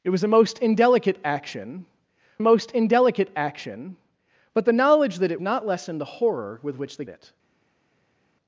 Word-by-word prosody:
It 180 - -4
was 185 +2 -1
a - - +1
most 225 0 +3
indelicate 235 -3 +2
action 145 +5 -7 0.6
most 225 0 +3
indelicate 235 -3 +2
action, 150 +5 -8 0.6
but 225 - -1
the 235 - +4
knowledge 275 -3 +3
that 185 -1 -1
it - - -6
not 220 +5 -3
lessen 180 -4 -6
the 145 -1 -11
horror 115 - -3
with 145 -2 -8
which 140 0 -11
the - - -10
it. - - -23
205 Hz, 155 wpm, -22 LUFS, 170-230 Hz, 0.6 s, the